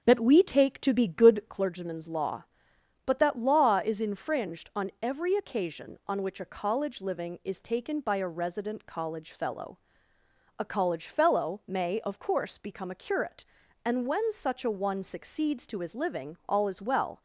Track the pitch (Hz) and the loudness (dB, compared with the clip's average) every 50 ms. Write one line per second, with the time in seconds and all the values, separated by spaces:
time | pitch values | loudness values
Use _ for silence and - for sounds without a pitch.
0 | _ 233 247 - 226 233 285 339 381 - - 277 269 277 _ - - 277 240 226 | _ 6 6 6 8 8 8 8 8 6 6 4 4 4 _ 0 0 2 4 4
1 | 240 185 156 - 226 233 220 208 - _ - - 196 185 170 180 175 170 165 160 | 2 2 4 10 10 10 10 8 -6 _ -4 -2 -2 -2 -2 -6 -8 -8 -8 -8
2 | 160 165 160 160 147 113 117 - - _ _ _ _ _ _ _ _ _ _ _ | -8 -6 -4 -2 -2 -2 -4 -6 -12 _ _ _ _ _ _ _ _ _ _ _
3 | _ - 262 262 302 294 - 240 226 262 285 311 294 233 202 190 - 208 220 196 | _ -4 2 2 2 2 2 0 0 2 4 6 6 6 4 4 2 0 -2 -2
4 | 220 208 202 - - - 311 277 208 170 170 165 - - _ 208 190 196 _ _ | -2 -4 -4 -6 -4 -2 -2 -2 -2 -4 -8 -10 -14 -8 _ -4 -4 -4 _ _
5 | - 240 269 285 339 359 381 415 - - - 226 180 165 143 - 123 120 - - | -6 -6 -4 -2 -2 0 0 -2 -2 -4 -4 -4 -4 -4 -8 -10 -14 -16 -16 -14
6 | _ - 196 196 190 190 185 - 180 _ - - - 202 220 269 294 294 240 - | _ -6 -4 -4 -4 -6 -6 -8 -14 _ -12 -6 -2 -2 0 0 -2 -4 -6 -6
7 | 190 190 180 156 170 170 175 - _ 190 190 - - - 233 240 240 - 302 302 | -6 -6 -4 -4 -6 -8 -8 -8 _ -8 -8 -8 -4 -4 -4 -4 -2 -4 -6 -4
8 | - 226 202 196 190 180 156 170 175 175 170 214 185 208 214 220 _ - - 170 | -2 -2 -2 -2 -2 -4 -4 -4 -4 -4 -4 -6 -6 -6 -8 -8 _ -10 -8 -6
9 | 165 160 160 160 156 - - - 165 127 120 - - - - _ _ _ _ _ | -6 -6 -6 -8 -12 -14 -10 -6 -6 -6 -4 -6 -10 -12 -14 _ _ _ _ _
10 | _ _ _ _ _ _ _ _ _ _ _ - 208 _ - 208 185 180 170 165 | _ _ _ _ _ _ _ _ _ _ _ -12 -10 _ -2 0 0 0 0 -2
11 | - - - - 311 339 269 180 147 156 185 208 _ - 185 185 180 170 190 220 | -6 -4 0 4 4 4 4 2 0 -4 -8 -10 _ -6 -4 -2 -2 -2 -2 -4
12 | - 202 196 _ - - 381 269 - 196 - - - 214 - - 196 180 - _ | -4 -6 -8 _ -4 -2 0 0 -2 -4 -10 -12 -12 -12 -10 -8 -10 -10 -10 _
13 | - - 403 330 214 - _ - - _ _ _ _ _ _ _ _ 233 240 254 | -6 -4 -2 -2 -2 -4 _ -18 -20 _ _ _ _ _ _ _ _ -2 -2 0
14 | 240 254 302 403 440 453 415 - - 277 254 - - 240 208 185 196 196 190 196 | 0 0 0 0 0 -2 -2 -2 -2 -4 -4 -2 -4 -4 -2 -2 -2 -2 -2 -2
15 | 185 - - 170 - - - - 311 302 294 240 - - - 175 175 165 - 233 | -4 -6 -6 -6 -8 -6 -2 0 0 0 -2 -4 -6 -8 -6 -6 -6 -6 -4 -4
16 | 311 359 208 151 131 147 170 _ _ - 196 208 208 202 185 - 196 226 269 220 | -4 -4 -4 -6 -8 -8 -12 _ _ -2 0 0 0 -2 -4 -6 -4 -2 0 0
17 | 117 71 82 _ | 0 -2 -6 _